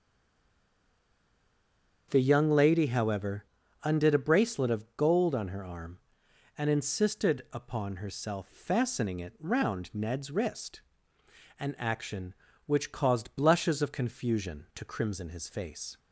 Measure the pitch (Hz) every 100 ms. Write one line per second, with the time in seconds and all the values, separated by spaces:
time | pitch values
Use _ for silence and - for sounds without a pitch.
0 | _ _ _ _ _ _ _ _ _ _
1 | _ _ _ _ _ _ _ _ _ _
2 | _ 139 131 143 151 147 151 165 147 123
3 | 110 104 101 101 _ _ _ _ 151 156
4 | 151 143 131 165 233 - 127 110 107 -
5 | 151 175 175 127 95 95 92 87 85 90
6 | _ _ _ _ _ - 147 147 135 -
7 | 208 - 196 131 - 120 - 117 101 92
8 | 104 - 107 98 - - - 196 247 -
9 | 104 90 87 - 156 254 147 95 90 104
10 | 107 135 139 156 247 - - - _ _
11 | _ _ _ - - - 139 - 117 113
12 | - 98 92 - _ _ - 147 - -
13 | 127 123 113 - 147 170 - 143 143 -
14 | 120 - 123 110 95 73 - - - -
15 | 113 92 85 82 - 110 85 69 - -
16 | _